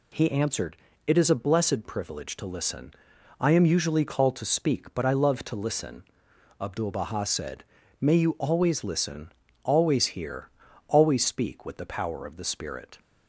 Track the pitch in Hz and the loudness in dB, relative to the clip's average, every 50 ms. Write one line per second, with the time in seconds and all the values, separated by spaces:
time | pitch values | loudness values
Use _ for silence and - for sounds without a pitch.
0 | _ _ - - 156 160 139 139 147 147 - - 95 80 - _ _ _ _ _ | _ _ -2 0 0 2 2 0 0 0 0 -4 -4 -4 -6 _ _ _ _ _
1 | _ - 156 170 165 160 160 123 - 143 156 170 165 - 147 113 - - - 107 | _ 2 4 4 4 4 2 2 2 2 2 2 4 2 -2 -2 -4 -6 -6 -6
2 | 82 - 78 73 73 - - - 107 95 90 87 - - - 64 62 65 - _ | -6 -6 -10 -12 -10 -12 -12 -10 -8 -8 -6 -6 -6 -6 -6 -8 -12 -16 -18 _
3 | _ _ _ _ _ - - _ 127 143 160 175 180 156 165 180 156 165 156 156 | _ _ _ _ _ -20 -8 _ 4 4 6 6 6 6 4 2 2 2 0 0
4 | 151 - - - 135 131 131 - 113 - - - _ 156 - - - - _ 123 | 0 0 0 2 2 2 0 -2 -6 -6 -6 -2 _ -2 -2 -2 -4 -8 _ -2
5 | 120 131 135 135 143 143 131 123 - - 120 104 98 110 - - - 60 60 60 | 0 0 2 2 2 2 0 -2 -6 -10 -8 -6 -4 -4 -6 -6 -10 -10 -14 -16
6 | - _ _ _ _ _ _ _ _ _ _ _ 98 101 92 113 110 101 92 98 | -20 _ _ _ _ _ _ _ _ _ _ _ -8 -6 -4 -4 -4 -2 -2 -4
7 | 90 87 110 104 104 - - - 82 69 67 - - _ _ _ _ _ _ _ | -4 -2 -2 -4 -2 -2 -4 -4 -4 -8 -10 -12 -16 _ _ _ _ _ _ _
8 | 135 143 165 170 165 165 156 _ 143 139 165 170 180 175 156 - - 98 82 - | 2 4 4 4 4 2 0 _ -2 0 0 2 2 0 0 -2 -4 -4 -4 -4
9 | - - 69 73 78 82 _ _ _ _ _ _ _ 127 143 160 170 165 143 123 | -6 -6 -8 -12 -14 -16 _ _ _ _ _ _ _ 2 2 4 4 4 2 2
10 | - - - 95 80 71 64 65 - _ _ _ - - - - _ - - 147 | 0 -2 -4 -6 -8 -8 -8 -12 -14 _ _ _ -20 -20 -20 -20 _ 4 6 6
11 | 156 156 139 123 - - - - 131 69 - - - 80 - - 87 - - - | 8 8 4 2 0 -2 -2 -2 -4 -4 -4 -10 -12 -12 -10 -10 -10 -8 -6 -4
12 | 95 85 80 69 67 73 73 90 87 - - _ 80 73 67 62 - _ - - | -4 -4 -4 -8 -10 -12 -12 -8 -8 -8 -8 _ -8 -8 -8 -10 -12 _ -20 -20
13 | _ _ _ _ _ | _ _ _ _ _